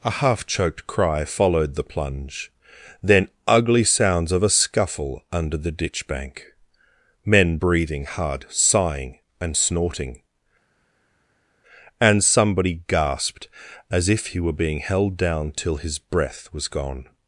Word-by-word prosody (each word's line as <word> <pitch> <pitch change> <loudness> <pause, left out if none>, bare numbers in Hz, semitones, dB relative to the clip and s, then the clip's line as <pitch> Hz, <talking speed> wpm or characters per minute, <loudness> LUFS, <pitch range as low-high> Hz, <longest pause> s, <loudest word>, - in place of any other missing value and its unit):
A - - -3
half - - +1
choked - - -2
cry 75 -1 -1
followed 80 -7 0
the - - -3
plunge, 70 -2 -8 0.5
then 100 -2 +5 0.2
ugly 115 0 +5
sounds 90 -5 +3
of 90 - +1
a 105 - +3
scuffle 70 -7 +1
under 85 -2 -4
the 85 +3 -6
ditch 80 +1 -6
bank 65 -1 -9 0.8
men 95 -6 +5
breathing 80 -4 -1
hard, - - -6
sighing 70 -8 +2 0.2
and 80 -4 -2
snorting; 85 -8 -1 1.8
and 105 -4 +6
somebody 90 -5 +3
gasped 75 -3 -2 0.4
as 90 +1 0
if 110 +1 +1
he 90 - -6
were 85 -1 -2
being 75 -1 -3
held 95 +2 -2
down 80 -5 -2
till 80 0 -4
his 75 0 -6
breath - - -4
was - - -4
gone. 65 -2 -8
85 Hz, 130 wpm, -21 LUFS, 75-95 Hz, 1.8 s, and